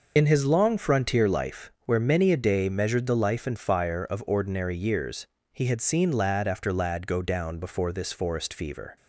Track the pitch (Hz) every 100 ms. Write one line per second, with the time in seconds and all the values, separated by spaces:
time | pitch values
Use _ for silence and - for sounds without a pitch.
0 | _ 151 151 151 139 165 220 220 - 135
1 | 127 123 104 80 67 - - _ - 117
2 | 120 165 190 160 113 98 95 95 107 120
3 | 127 120 104 117 - 110 - 92 87 85
4 | - 98 - 101 98 95 90 87 104 98
5 | 65 - - _ _ - 123 120 - 160
6 | 180 123 98 98 101 92 104 92 87 85
7 | 90 90 90 90 82 82 90 - 87 90
8 | 87 - 87 80 - - 78 67 - -